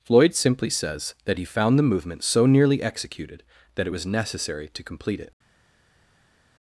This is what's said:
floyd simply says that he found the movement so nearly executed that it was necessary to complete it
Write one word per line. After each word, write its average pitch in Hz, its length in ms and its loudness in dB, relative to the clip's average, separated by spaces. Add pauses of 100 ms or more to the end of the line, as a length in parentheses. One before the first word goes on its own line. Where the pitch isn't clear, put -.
floyd 135 280 6
simply 127 360 0
says 76 440 -8 (120)
that 98 120 -2
he 90 80 -8
found 113 320 2
the 147 60 2
movement 87 400 -2
so 117 220 2
nearly 139 360 4
executed - 640 -10 (320)
that 92 120 -2
it 85 60 -6
was 87 140 -8
necessary 92 640 -6
to - 140 -16
complete - 360 -8
it - 140 -18 (1400)